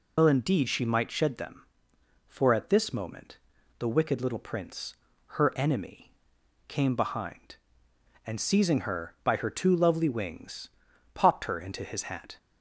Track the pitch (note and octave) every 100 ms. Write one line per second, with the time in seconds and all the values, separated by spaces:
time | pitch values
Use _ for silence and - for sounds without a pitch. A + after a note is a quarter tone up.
0 | _ - D#3+ C3+ A#2 F#3 B2+ - A#2 A2+
1 | A#2 - D3+ A#2 - - _ _ _ _
2 | _ _ _ - C3 A2 - G#3 - A#2
3 | F2 - - - _ _ _ _ A#2+ B2+
4 | D#3 B2 B2+ A#2 - G#2+ F2+ - - _
5 | _ _ _ - D3 - C#3+ - - -
6 | - _ _ _ _ _ - - C3+ A#2+
7 | A2 A#2+ F2+ - _ - _ _ _ _
8 | _ _ - A2 - G3+ F3+ C#3 - F2+
9 | E2 _ - A2+ A2+ - F#3 F3+ E3+ E3
10 | E3 A2+ F#2 D#2 - - - _ _ _
11 | _ - F#3 - - F2 F#2 - G2+ G2+
12 | - F2+ - - _ _